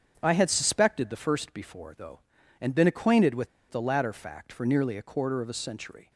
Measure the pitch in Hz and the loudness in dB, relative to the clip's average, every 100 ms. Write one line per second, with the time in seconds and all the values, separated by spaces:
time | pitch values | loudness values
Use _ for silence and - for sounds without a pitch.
0 | _ _ 156 170 180 - - - 214 - | _ _ 0 4 4 2 0 4 2 2
1 | 110 113 - 151 - 104 - 92 80 - | -6 -4 -2 -2 -4 -12 -14 -14 -16 -14
2 | 80 67 _ _ _ _ 123 135 175 - | -16 -16 _ _ _ _ -2 4 4 4
3 | 226 233 165 120 120 _ _ 120 120 139 | 4 6 4 2 -8 _ _ -4 -2 0
4 | 120 - 85 76 - - 120 143 135 101 | -2 -6 -14 -16 -18 -4 0 2 0 -4
5 | - 147 135 131 117 120 - 107 - - | -8 -6 -4 -4 -6 -8 -8 -10 -14 -16
6 | _ | _